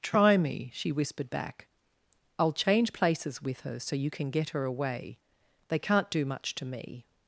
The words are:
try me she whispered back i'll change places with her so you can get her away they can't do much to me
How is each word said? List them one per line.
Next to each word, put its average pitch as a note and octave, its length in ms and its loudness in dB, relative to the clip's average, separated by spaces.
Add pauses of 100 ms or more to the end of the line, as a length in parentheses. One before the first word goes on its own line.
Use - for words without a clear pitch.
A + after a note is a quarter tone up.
try G#3 360 6
me C#3 360 0
she - 180 -2
whispered C#3+ 380 -2
back - 380 -6 (720)
i'll D#3+ 140 4
change G#3+ 420 2
places D#3+ 480 0
with C3 200 -6
her B2 180 -8
so - 160 -6
you C#3 160 -2
can C#3 200 -4
get D#3 200 -2
her C3+ 140 -2
away B2+ 540 -4 (500)
they D#3+ 100 2
can't G3+ 320 2
do D3+ 140 2
much C3+ 300 -6
to - 100 -8
me B2 400 -10 (220)